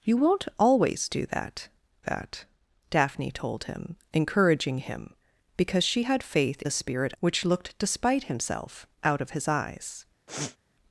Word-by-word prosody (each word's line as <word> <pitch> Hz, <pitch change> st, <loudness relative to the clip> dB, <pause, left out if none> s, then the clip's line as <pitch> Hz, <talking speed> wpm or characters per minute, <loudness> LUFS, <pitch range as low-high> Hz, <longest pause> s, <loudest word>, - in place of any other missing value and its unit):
'You 230 Hz, +1 st, +4 dB
won't 330 Hz, +7 st, +4 dB
always 250 Hz, +6 st, +5 dB
do -, -, -3 dB
that -, -, -6 dB, 0.3 s
that,' -, -, -6 dB, 0.5 s
Daphne -, -, +1 dB
told -, -, -6 dB
him, 185 Hz, -2 st, -10 dB, 0.2 s
encouraging 155 Hz, -4 st, +3 dB
him, -, -, -10 dB, 0.4 s
because 180 Hz, 0 st, +3 dB
she 240 Hz, +5 st, +2 dB
had 265 Hz, +1 st, +1 dB
faith 140 Hz, -3 st, 0 dB
the 145 Hz, -, -3 dB
spirit 130 Hz, -1 st, -1 dB
which 175 Hz, +1 st, +2 dB
looked 180 Hz, 0 st, -1 dB
despite 245 Hz, +6 st, +1 dB
himself 125 Hz, -7 st, -5 dB, 0.2 s
out 145 Hz, -2 st, +3 dB
of 135 Hz, -, -6 dB
his 150 Hz, -2 st, -4 dB
eyes. 150 Hz, -1 st, -3 dB
175 Hz, 140 wpm, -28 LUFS, 145-225 Hz, 0.5 s, always